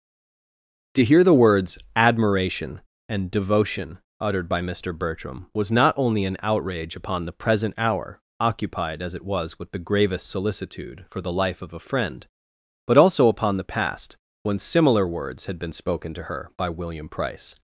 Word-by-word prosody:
To 130 - +5
hear 155 +8 +8
the 180 -2 +8
words 105 -8 +5 0.2
"admiration" 110 -5 +2 0.3
and 95 -4 -4
"devotion" 105 +1 0 0.2
uttered 95 -5 -2
by 85 - 0
Mister 90 0 -5
Bertram 80 -1 -7
was 105 0 -2
not 120 +3 +5
only 115 -7 +1
an 95 0 -3
outrage 95 -6 -3
upon 90 -1 -5
the 85 - -8
present 110 +2 0
hour, 115 -1 -2 0.2
occupied 80 0 -2
as 90 0 -6
it 90 - -10
was 95 -5 -5
with 85 - -11
the 100 - -7
gravest 95 0 0
solicitude 100 +1 -6
for - - -8
the 90 -1 -5
life 90 0 -1
of - - -12
a - - -11
friend, 60 - -4 0.6
but - - +5
also 180 -10 +8
upon 105 -3 0
the 95 - -5
past, - - -4 0.3
when 100 -1 -2
similar 120 - +4
words 85 -1 -7
had 95 -3 -7
been 85 0 -7
spoken 80 +1 -5
to - - -10
her - - -8
by 90 - -2
William 85 -2 -8
Price. - - -7
95 Hz, 170 wpm, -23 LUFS, 90-110 Hz, 0.6 s, hear